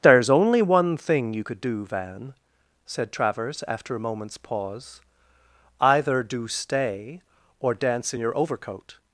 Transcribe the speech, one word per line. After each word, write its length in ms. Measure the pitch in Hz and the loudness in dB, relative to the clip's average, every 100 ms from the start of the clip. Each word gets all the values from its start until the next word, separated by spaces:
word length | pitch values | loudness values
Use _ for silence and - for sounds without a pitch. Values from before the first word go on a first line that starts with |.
"'There's 280 | 151 127 120 | 10 8 8
only 320 | 143 214 240 | 4 6 4
one 360 | 196 185 175 160 | 4 4 2 -2
thing 360 | - 151 113 | 0 0 0
you 100 | 110 | -6
could 180 | 104 104 | -6 -6
do, 260 | 127 110 | -4 -6
Van,' 480 | 101 98 92 95 131 - _ _ _ _ | -6 -8 -8 -12 -16 -18 _ _ _ _
said 260 | - - 113 | -12 -8 -6
Travers 520 | - 110 107 117 151 - | -2 -2 0 -8 -8 -8
after 280 | 110 - | -8 -6
a 40 | 117 | -6
moment's 380 | 113 110 107 - | -6 -6 -10 -14
pause. 640 | - 110 98 107 - - _ _ _ _ _ _ _ _ | -8 -6 -6 -10 -16 -20 _ _ _ _ _ _ _ _
'Either 420 | 131 143 143 131 | 4 4 4 -2
do 260 | 113 123 113 | -2 -6 -6
stay, 760 | - - 135 127 98 110 175 _ _ _ _ | -8 -4 -2 -2 -6 -12 -18 _ _ _ _
or 140 | 131 | -4
dance 380 | 113 135 120 - | 0 0 0 -4
in 80 | 120 | -4
your 180 | 113 123 | -4 -2
overcoat.' 600 | 156 123 - 98 - - _ | -4 -4 -10 -14 -16 -20 _